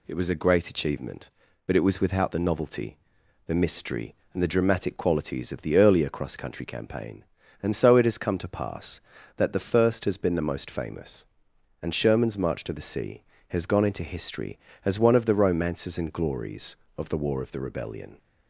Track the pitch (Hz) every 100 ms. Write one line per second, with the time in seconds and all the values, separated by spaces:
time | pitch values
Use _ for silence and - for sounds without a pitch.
0 | - 85 87 82 92 90 - - 78 71
1 | 60 50 - _ _ _ - 92 92 95
2 | 92 95 92 85 87 78 76 - 55 -
3 | _ _ _ _ - 85 90 - - 58
4 | 57 _ _ 90 87 92 92 92 - -
5 | 90 78 - 64 60 67 80 82 104 90
6 | 71 - 69 - 65 - - 58 55 60
7 | 55 52 _ _ _ _ 101 107 123 123
8 | 117 - - 95 - - 57 - - -
9 | _ - - - 107 95 - 120 113 110
10 | - 95 92 85 76 71 - - 58 50
11 | - - - _ _ _ _ _ 87 -
12 | 110 113 117 101 87 - - 73 - -
13 | 52 - _ _ _ 87 82 104 104 101
14 | 82 85 - - 50 - _ - 98 98
15 | 117 120 113 101 98 85 85 85 90 87
16 | 82 82 80 65 53 53 - - _ -
17 | 80 78 73 67 65 69 65 64 55 53
18 | 50 55 _ _